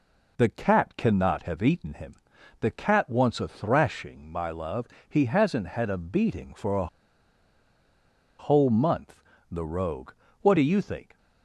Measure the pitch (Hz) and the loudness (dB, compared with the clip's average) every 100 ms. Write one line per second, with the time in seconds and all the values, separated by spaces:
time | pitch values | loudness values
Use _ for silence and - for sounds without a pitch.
0 | _ _ _ - 117 - - 214 - - | _ _ _ 0 0 2 2 4 2 -2
1 | 120 101 92 82 - 82 117 175 78 76 | 2 4 2 0 -6 0 0 0 -6 -12
2 | 67 - _ _ - _ 113 - - 208 | -16 -18 _ _ -20 _ -4 -2 0 0
3 | - 117 123 - 92 - 101 135 139 - | 2 0 0 0 -8 -8 0 2 2 -2
4 | 69 65 76 85 85 82 80 107 120 - | -14 -16 -10 -6 -6 -6 -6 -6 -8 -18
5 | _ 151 127 170 208 127 90 - 98 92 | _ 0 2 2 2 0 -6 -6 -4 -4
6 | 85 165 220 80 67 - 104 101 87 _ | -4 -2 -2 -4 -14 -8 -4 -4 -4 _
7 | _ _ _ _ _ _ _ _ _ _ | _ _ _ _ _ _ _ _ _ _
8 | _ _ _ _ - 147 135 110 156 104 | _ _ _ _ 2 4 6 4 2 -2
9 | 73 - _ _ _ 85 80 87 92 69 | -6 -20 _ _ _ -8 -4 -2 -2 -4
10 | 65 _ _ _ 202 180 139 202 - 71 | -12 _ _ _ 2 4 2 0 -2 -12
11 | - _ _ _ | -14 _ _ _